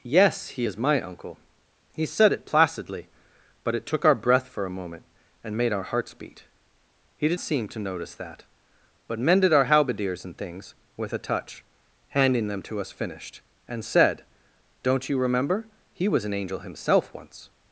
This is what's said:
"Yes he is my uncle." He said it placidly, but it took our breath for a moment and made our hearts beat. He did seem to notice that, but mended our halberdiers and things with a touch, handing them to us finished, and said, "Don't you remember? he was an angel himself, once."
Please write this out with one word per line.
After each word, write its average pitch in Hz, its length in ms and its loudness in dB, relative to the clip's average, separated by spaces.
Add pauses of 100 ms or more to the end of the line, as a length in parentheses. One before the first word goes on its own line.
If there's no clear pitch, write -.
"Yes 156 460 2
he 120 160 -4
is 98 140 -2
my 131 240 2
uncle." 87 360 -12 (560)
He 156 120 -2
said 208 260 4
it - 140 -4
placidly, 98 640 0 (540)
but 117 120 0
it 113 100 -4
took - 200 -2
our 147 100 8
breath 123 320 2
for 101 160 -6
a 92 140 -4
moment 85 260 -10 (400)
and 107 140 -6
made 117 160 2
our 98 100 -2
hearts - 300 -4
beat. - 320 -16 (720)
He 151 100 0
did 170 120 0
seem 127 300 -2
to - 100 -10
notice 92 360 -6
that, 85 300 -14 (640)
but 113 120 -4
mended 175 340 4
our 139 120 6
halberdiers 113 600 0
and 87 100 -10
things 92 380 -10 (220)
with 110 180 -4
a 110 60 -4
touch, - 440 -6 (460)
handing 127 380 2
them 101 160 -4
to 107 160 -6
us 95 120 -6
finished, - 500 -8 (260)
and 117 180 -8
said, 123 380 4 (580)
"Don't 131 280 0
you 135 100 0
remember? 135 480 0 (260)
he 185 140 -2
was 131 180 2
an 104 80 -2
angel 95 260 -4
himself, 90 540 0
once." - 380 -16 (200)